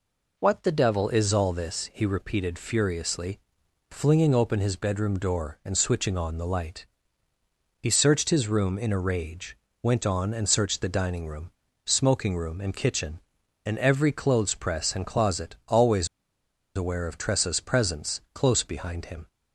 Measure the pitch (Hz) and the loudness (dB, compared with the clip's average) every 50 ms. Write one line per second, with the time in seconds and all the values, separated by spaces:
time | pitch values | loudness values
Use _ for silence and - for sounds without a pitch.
0 | _ _ _ _ _ _ _ _ - 196 208 - - 190 156 151 131 117 107 101 | _ _ _ _ _ _ _ _ 0 0 0 2 -2 -2 2 4 4 4 4 2
1 | 98 - - 110 107 98 107 104 98 92 87 87 85 82 - - - - _ - | 0 2 2 2 2 4 2 2 2 2 0 -2 -6 -6 -6 -8 -10 -10 _ -2
2 | 113 98 98 90 - - - 104 92 90 87 - - - 117 113 107 95 87 82 | 0 0 0 -2 -4 -4 -4 -2 -2 -4 -6 -8 -8 -4 0 0 0 0 -2 -4
3 | - - - - 87 90 98 _ _ _ _ _ _ _ _ _ _ _ - - | -4 -4 -6 -4 -6 -8 -8 _ _ _ _ _ _ _ _ _ _ _ -8 0
4 | - 139 156 160 165 151 131 120 117 - 113 104 98 104 95 - - 104 101 104 | 4 4 6 6 6 6 6 4 4 2 2 0 0 0 -2 -2 -2 -2 -2 0
5 | 107 104 101 90 98 92 90 87 78 76 - _ _ 98 95 - - - 127 - | 0 0 0 0 0 0 -2 -2 -4 -6 -10 _ _ -4 -2 -2 2 2 0 0
6 | - 107 92 90 85 80 80 82 85 87 92 90 85 82 - - - _ _ _ | 0 -2 -2 -2 -2 -4 -4 -4 -4 -2 -2 -2 -4 -6 -12 -16 -20 _ _ _
7 | _ _ _ _ _ _ _ _ _ _ _ _ _ _ _ _ - 120 - - | _ _ _ _ _ _ _ _ _ _ _ _ _ _ _ _ -2 0 2 4
8 | - 143 151 139 - - 175 151 117 104 110 107 101 92 92 104 120 113 101 95 | 4 4 4 4 2 2 2 2 2 2 2 2 2 2 0 0 0 0 0 0
9 | 90 92 92 90 80 78 82 90 - - - _ _ _ _ _ - 117 123 120 | 0 0 -2 -2 -4 -8 -12 -14 -16 -16 -18 _ _ _ _ _ 0 2 2 2
10 | - 110 92 90 92 101 117 113 107 95 - - 104 95 - - - 95 90 98 | 2 0 0 2 0 -2 -2 -2 0 2 2 2 2 0 -2 -4 -4 -2 0 0
11 | 92 90 87 87 82 78 76 76 85 92 _ _ _ _ _ _ _ - - - | 0 0 -4 -4 -6 -8 -8 -10 -12 -14 _ _ _ _ _ _ _ 0 0 2
12 | 131 135 131 - - 104 90 85 82 82 85 95 98 98 92 - - 127 - - | 4 4 2 2 0 -2 -2 -2 -4 -4 -6 -6 -6 -6 -4 0 -2 -2 0 -2
13 | 90 80 80 - _ _ _ _ _ _ _ _ _ 107 107 107 123 135 139 135 | -6 -6 -10 -14 _ _ _ _ _ _ _ _ _ -6 -4 0 2 2 2 4
14 | 151 151 135 - - 139 131 113 104 - - - - 95 82 80 - - - 98 | 2 0 0 0 0 2 2 2 2 0 -4 -4 -4 -4 -4 -2 -4 -4 -2 -4
15 | 90 - - 120 110 101 87 82 82 - - _ _ - 117 113 123 120 107 95 | -6 -2 0 0 2 2 0 -2 -8 -12 -14 _ _ 2 4 4 6 6 4 2
16 | 82 - _ _ _ _ _ _ _ _ _ _ _ _ _ 98 87 90 87 87 | 0 -4 _ _ _ _ _ _ _ _ _ _ _ _ _ -4 -4 -2 -4 -4
17 | 85 82 - - - - 101 - - - - - - - - 127 113 90 85 73 | -4 -6 -8 -6 -4 -2 0 0 0 -2 -2 -6 -4 0 0 0 0 0 -4 -6
18 | - - - - _ _ _ - - 131 113 - - - 82 73 - 90 85 85 | -6 -8 -8 -8 _ _ _ 0 2 2 2 2 0 -4 -8 -8 -8 -8 -8 -8
19 | - - 85 78 80 _ _ _ _ _ | -10 -10 -12 -14 -14 _ _ _ _ _